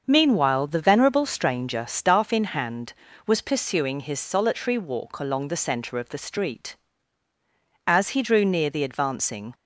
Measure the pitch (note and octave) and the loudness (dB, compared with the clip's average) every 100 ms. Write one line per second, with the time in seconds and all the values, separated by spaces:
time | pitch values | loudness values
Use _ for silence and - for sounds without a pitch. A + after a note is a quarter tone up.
0 | - D4+ D#4 G3+ C#3 C3 D3 D#3+ D#3 G#3 | 4 4 6 4 4 2 0 2 4 6
1 | C4+ C#4+ D4 - D3 B2 B2 A#2 A#2+ - | 6 2 -2 -2 -2 0 -4 -6 -6 -2
2 | - F#3+ G#3+ A3+ G#3+ D#3 A#2+ A#2 A#2+ - | 4 4 4 -2 -2 -4 -4 -6 -10 -14
3 | - - - A3 - C4+ - E3 C3+ C#3 | -20 -12 -2 -2 0 -4 0 -2 -2 -4
4 | C#3+ C#3+ - F#3+ A3 - - A#3+ E3 A#2+ | -6 -8 -2 0 0 0 -2 -2 -2 -6
5 | - - C#3 C3+ C#3+ E3 - A#2+ A#2 B2 | -6 -8 -4 -2 -2 -4 -2 -4 -4 -6
6 | A#2+ C#3+ - - F3+ A#2 - - _ _ | -6 -10 -8 -4 -4 -6 -16 -18 _ _
7 | _ _ _ _ _ _ _ _ - F3 | _ _ _ _ _ _ _ _ 2 2
8 | G3+ C4+ A#3 A3 G3+ F3 D3 D3+ C#3 - | 2 -2 2 2 4 2 0 -2 -4 -2
9 | C#3 C3 - G#2+ G#2+ - | -4 -2 -6 -6 -12 -14